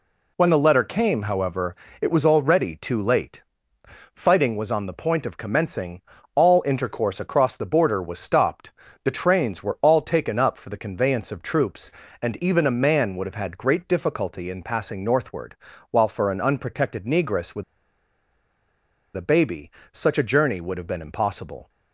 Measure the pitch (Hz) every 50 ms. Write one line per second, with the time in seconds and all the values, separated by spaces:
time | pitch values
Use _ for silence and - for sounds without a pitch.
0 | _ _ _ _ _ _ _ - 175 175 165 147 143 156 147 127 110 - - 202
1 | 233 220 160 110 101 101 101 95 92 92 87 92 90 87 85 _ - - - -
2 | - 143 165 160 127 156 156 156 135 139 170 185 127 90 80 - - - 127 110
3 | 98 107 127 110 76 - - - _ _ _ _ _ _ _ _ _ - - -
4 | - _ _ - - 180 180 185 147 120 110 104 110 98 117 104 101 92 90 -
5 | - 160 165 160 - 113 90 - - 101 107 147 165 - - 117 92 87 87 90
6 | _ _ - - _ _ _ 143 165 180 180 180 - 143 135 127 135 107 - -
7 | 113 101 92 - 98 - - 147 131 123 - _ 113 92 - 165 165 135 107 95
8 | 87 82 87 - - - - 151 117 82 - _ - - _ _ - - - _
9 | _ 135 - - - 175 190 190 147 110 92 - - 101 - _ - 151 160 156
10 | 156 - 170 160 156 - 107 117 131 120 - - - 101 104 101 - 107 92 90
11 | 127 139 135 117 98 - 104 85 - - - 117 131 98 - - - - - -
12 | - - - _ - 120 110 - 175 180 180 170 156 139 123 120 131 147 160 151
13 | 123 101 92 90 95 95 - 110 101 90 87 - - 131 147 180 - _ 180 165
14 | - 160 - - 104 87 - 95 87 90 92 92 92 - 117 113 104 - 110 95
15 | 95 110 123 131 - - - 78 58 58 - _ - - - - - _ - 117
16 | 113 110 - - 104 101 95 95 90 135 143 123 - 123 - - 143 - - 107
17 | 92 113 151 180 170 117 104 90 85 - - 107 95 _ _ _ _ _ _ _
18 | _ _ _ _ _ _ _ _ _ _ _ _ _ _ _ _ _ _ _ _
19 | _ _ - 95 87 - 147 170 160 110 90 76 73 - _ - - _ - -
20 | - 160 - - 127 101 123 143 156 139 104 90 85 87 92 87 87 85 92 85
21 | 80 76 - - 107 101 98 - 87 73 71 64 - _ _ _ _ _